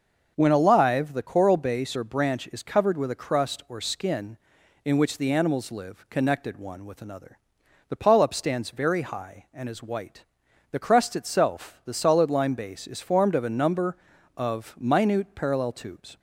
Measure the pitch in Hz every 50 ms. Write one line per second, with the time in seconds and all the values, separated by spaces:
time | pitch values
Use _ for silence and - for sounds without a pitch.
0 | _ _ _ _ _ _ _ - 156 151 151 143 156 190 233 208 139 127 123 135
1 | 151 151 139 127 - - - 175 185 202 190 165 135 127 120 123 135 - - 131
2 | 117 110 127 135 143 139 131 117 - - - 120 - - - 208 196 202 180 151
3 | 139 127 120 - - - 160 143 139 127 - - _ _ 120 110 - - - _
4 | - 190 160 110 101 104 113 _ _ _ _ _ _ _ _ _ _ 143 143 143
5 | 151 - - - 147 135 139 156 170 165 147 127 117 - 117 107 92 92 95 _
6 | - _ - 139 131 139 143 135 - 123 95 101 98 95 90 92 98 104 98 -
7 | 117 104 98 95 92 - - _ _ _ _ _ _ _ _ _ _ _ 139 _
8 | - 202 226 220 165 123 - - - 151 127 123 110 - - - 139 156 180 180
9 | 139 - - 98 95 95 98 101 _ _ _ 127 131 120 113 - - 110 117 113
10 | 95 92 _ - _ _ _ _ _ _ _ _ _ _ - 139 - - 220 240
11 | 233 - - 170 - - - 190 160 113 85 87 - - - _ _ - 117 -
12 | - 160 156 170 165 143 143 139 135 135 131 117 107 95 95 - - - 120 -
13 | - - 180 185 196 202 170 139 120 117 113 120 143 160 180 185 180 180 175 _
14 | _ _ _ _ _ _ _ - 123 120 113 110 113 - - - - 120 139 180
15 | 220 208 202 196 196 196 _ - 156 139 139 135 127 120 117 - - 104 87 -
16 | _ - - _